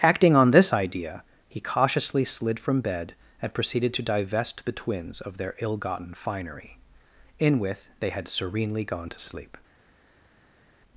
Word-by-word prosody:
Acting 165 0 +7
on 130 -2 +8
this 185 +6 +9
idea, 90 -6 -3 0.2
he - - -10
cautiously 135 -2 +1
slid 115 -2 0
from 135 +3 0
bed 85 -7 -5 0.3
and - - -6
proceeded 120 0 0
to 125 - 0
divest 110 0 -2
the 120 - -2
twins 100 -8 -7
of 100 -2 -11
their 95 -1 -6
ill 110 -2 -3
gotten 90 -3 -7
finery, 90 -5 -9 0.6
in 150 -4 +4
with 100 -1 -5
they - - -2
had - - -7
serenely 110 +3 -2
gone 85 -4 -7
to - - -6
sleep. - - -5
110 Hz, 155 wpm, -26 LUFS, 95-125 Hz, 0.6 s, this